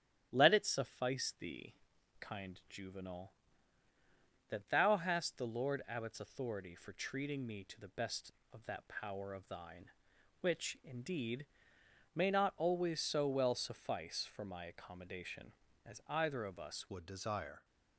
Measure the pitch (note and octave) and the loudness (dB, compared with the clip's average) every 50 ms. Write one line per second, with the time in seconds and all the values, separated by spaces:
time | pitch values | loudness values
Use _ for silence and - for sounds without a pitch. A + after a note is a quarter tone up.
0 | _ _ _ _ _ _ - B2 C#3+ E3 G3+ G#3 - - - - A#2+ - - - | _ _ _ _ _ _ 8 10 10 10 10 8 4 2 0 0 -2 -2 -2 -2
1 | B2+ B2+ C3+ B2+ - - - _ - E2+ C#2 - - - - _ - _ _ _ | 0 0 0 0 -2 -4 -6 _ -8 -8 -8 -8 -10 -14 -16 _ -20 _ _ _
2 | _ _ _ - - - A2 G2+ G2 F#2 F#2 - - - - - F#2+ F#2+ F#2 G2 | _ _ _ -16 -8 -6 -6 -4 -4 -6 -8 -10 -16 -14 -10 -8 -8 -8 -8 -6
3 | F#2 F#2 F2+ F2+ F#2+ G#2 _ _ _ _ _ _ _ _ _ _ _ _ _ _ | -6 -6 -6 -8 -8 -12 _ _ _ _ _ _ _ _ _ _ _ _ _ _
4 | _ _ - _ - _ _ _ _ _ A#2+ G#2 - - - D3 F3 G#3 G#3+ F3+ | _ _ -20 _ -20 _ _ _ _ _ -6 -6 -2 2 4 6 6 6 6 4
5 | E3 F#3 F3 F3 - - - - C3 A#2 A2 A#2+ B2+ C#3 C#3 C3+ - - A#2 A#2+ | 2 0 0 0 0 -4 -4 -4 -4 -2 0 0 0 0 0 -2 -4 -6 -4 -4
6 | A2+ A2 - - G2+ - - - C3+ A#2+ G#2+ G2 F#2 F2+ F2 - - - G2 - | -4 -4 -6 -8 -12 -10 -6 -6 -4 -2 -2 -4 -4 -8 -14 -12 -12 -14 -8 -6
7 | - - - C3+ C#3 C#3+ D3 C#3 C3 A#2 G#2+ G2+ F#2 - - - G#2 F2+ _ - | -6 -4 -2 -4 -2 -2 -2 -2 -2 -4 -4 -6 -8 -10 -12 -14 -14 -10 _ -2
8 | A#2 G#2+ - - - - _ _ _ _ - G#2+ - - G2+ - - - - - | -2 -2 -2 -6 -6 -10 _ _ _ _ -18 -12 -6 -6 -6 -6 -8 -10 -8 -6
9 | - G#2 G2 G2 G2 G2 G2 G2 F#2+ - F#2 F2+ E2+ E2 E2+ F2 F#2+ - - _ | -6 -4 -4 -4 -4 -4 -6 -8 -6 -8 -8 -8 -8 -12 -14 -14 -16 -18 -20 _
10 | _ _ _ - - _ _ _ - F3+ E3 - - - - - - D3+ C3 A#2+ | _ _ _ -20 -20 _ _ _ 2 2 2 2 -2 -6 -6 -8 -12 -10 -10 -6
11 | B2 - F#3 D#3 A#2+ A2+ A#2 C3+ D3 _ _ _ - - - - - - - - | -4 -2 -2 0 0 0 -2 -2 -4 _ _ _ -20 -20 -20 -20 -20 -20 -20 -20
12 | - _ _ D3+ F#3 G3 F#3+ G3 G3+ F#3+ - - D#3+ F3 F3+ F3 F3+ E3+ D#3+ D3+ | -20 _ _ 2 2 4 6 6 4 4 2 2 4 4 4 4 2 2 2 0
13 | - - - D3+ C#3+ C#3+ C3+ C3+ C3 B2 A#2+ - - - A2+ - - - A#2 F#2 | -2 2 2 4 4 4 4 6 6 6 4 2 -2 -6 -6 -8 -2 -2 -2 -2
14 | D#2+ E2 - - - - - - G#2+ G2 F2+ F2 F2 E2+ - - - - F2 F2+ | -2 -6 -6 -6 -6 -6 -6 -8 -6 -6 -6 -6 -8 -8 -10 -12 -12 -12 -10 -10
15 | F2+ F#2 G2 F2+ F2 - - - - - - _ - _ _ _ _ A2+ A2 - | -8 -6 -6 -6 -6 -8 -10 -10 -12 -16 -18 _ -20 _ _ _ _ -16 -16 -14
16 | - - D3 D#3 E3 D#3 C#3 B2 A2 G2 F2+ F2 D#2 D2 - - - _ G2+ F2+ | -10 -4 0 2 2 2 2 0 0 0 -2 -4 -6 -6 -6 -8 -6 _ -8 -8
17 | E2 F2+ G2 F#2 - A2 G#2 G2 D#2+ C#2+ D2+ - _ _ _ _ _ _ _ | -6 -8 -8 -2 0 0 2 2 0 -4 -10 -14 _ _ _ _ _ _ _